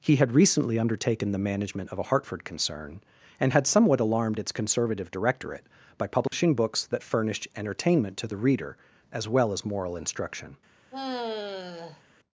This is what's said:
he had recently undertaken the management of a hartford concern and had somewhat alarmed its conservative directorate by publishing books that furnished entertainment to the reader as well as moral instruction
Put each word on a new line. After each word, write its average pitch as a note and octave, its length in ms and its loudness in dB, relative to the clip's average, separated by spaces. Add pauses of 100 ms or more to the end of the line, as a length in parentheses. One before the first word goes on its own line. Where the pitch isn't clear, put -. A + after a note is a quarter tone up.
he D3+ 120 6
had B2+ 160 4
recently C3 480 4
undertaken A2+ 520 0
the G2+ 60 0
management G2+ 540 -2
of F#2+ 80 -6
a F#2 100 -6
hartford C3 340 -2
concern D2+ 580 -8 (380)
and C3 140 2
had C#3 140 4
somewhat F#3 340 6
alarmed A2 400 0
its - 100 -6
conservative G#2+ 640 -2
directorate F#2 540 -4 (320)
by G2+ 100 -4
publishing C3+ 460 2
books A2+ 320 0
that - 180 -4
furnished A2 500 -2
entertainment G#2 600 0
to - 120 -8
the G2+ 100 -6
reader G2+ 400 0 (340)
as A2 160 -6
well A#2 240 2
as F#2+ 140 -6
moral F#2 320 -4
instruction - 580 -8 (1800)